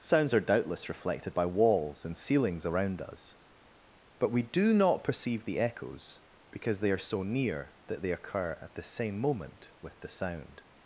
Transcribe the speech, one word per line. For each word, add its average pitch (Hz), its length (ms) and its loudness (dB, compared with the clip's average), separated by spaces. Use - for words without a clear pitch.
Sounds 151 300 4
are 113 60 6
doubtless 92 500 0
reflected - 420 -4
by 87 140 2
walls 90 580 2
and 82 140 -4
ceilings 101 480 2
around 90 380 0
us. - 340 -12
But 110 140 2
we 120 100 2
do 196 320 2
not 196 300 4
perceive 120 420 0
the 82 140 -2
echoes, 71 640 -4
because 104 300 -2
they 101 100 2
are 98 80 4
so 98 240 -2
near 98 540 -2
that 82 160 -6
they 90 100 0
occur 87 520 -4
at - 100 -16
the - 80 -8
same 107 400 -2
moment 117 580 -4
with - 220 -14
the 76 80 -12
sound. 82 540 -6